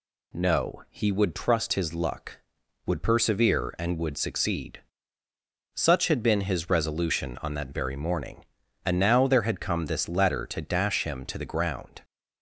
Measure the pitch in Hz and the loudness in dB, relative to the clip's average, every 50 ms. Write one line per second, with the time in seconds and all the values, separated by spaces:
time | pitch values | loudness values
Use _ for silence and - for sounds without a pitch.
0 | _ _ _ _ _ _ - 92 90 90 82 71 64 50 - - - _ _ - | _ _ _ _ _ _ -4 0 2 4 4 2 2 -2 -8 -12 -16 _ _ -2
1 | 107 104 98 98 104 90 - - - - 117 110 - - - 104 87 78 82 85 | 0 0 4 4 2 2 0 -2 2 2 2 2 2 -2 -2 -2 -2 -2 -2 -2
2 | 85 73 - - _ - - _ _ _ _ _ _ _ _ _ _ - 90 78 | -2 -2 -4 -6 _ -16 -16 _ _ _ _ _ _ _ _ _ _ -4 -2 0
3 | - - 113 117 - - 104 98 117 107 80 69 60 58 - - 85 87 90 80 | 2 2 2 2 2 0 2 4 4 4 4 2 0 -4 -6 -4 -2 -2 0 0
4 | 82 78 71 - - 80 - - - - 98 78 64 - - - _ _ _ _ | -2 -2 -2 -4 -6 -6 -4 -2 -2 -2 -2 -4 -6 -10 -14 -18 _ _ _ _
5 | _ _ _ _ _ _ _ _ _ _ _ _ _ _ _ - - - 175 180 | _ _ _ _ _ _ _ _ _ _ _ _ _ _ _ -2 2 2 4 4
6 | - - 160 123 110 117 107 101 95 95 98 85 82 - 95 80 76 78 76 82 | 4 0 0 2 4 2 2 2 2 0 0 -2 2 2 2 2 2 0 0 0
7 | 85 80 - - - 65 62 - - 76 73 73 71 67 69 78 67 65 67 69 | 0 0 0 -2 -4 -6 -6 -6 -6 -4 -4 -4 -6 -4 -4 -4 -4 -2 -4 -2
8 | 73 85 87 80 62 50 53 - - _ _ _ _ _ _ _ _ 92 90 90 | -2 0 0 -2 -2 -6 -12 -16 -20 _ _ _ _ _ _ _ _ 0 2 4
9 | 95 104 117 127 135 131 135 120 101 113 104 - - - 87 85 82 69 80 - | 4 4 6 4 4 4 4 2 2 2 -2 -2 -2 -2 0 0 0 0 -2 -2
10 | - - 85 92 98 90 71 60 58 - - 85 76 - 90 90 98 104 - - | -2 -2 2 2 4 4 2 0 -4 -6 -6 -8 -4 -2 -2 0 0 0 -2 -2
11 | - 78 71 65 65 - - 73 71 - - 80 87 85 67 55 - - - - | -4 -4 -6 -6 -8 -8 -6 -6 -6 -4 -2 -2 -2 -2 -4 -6 -10 -14 -20 -20
12 | - _ _ _ _ _ _ _ | -20 _ _ _ _ _ _ _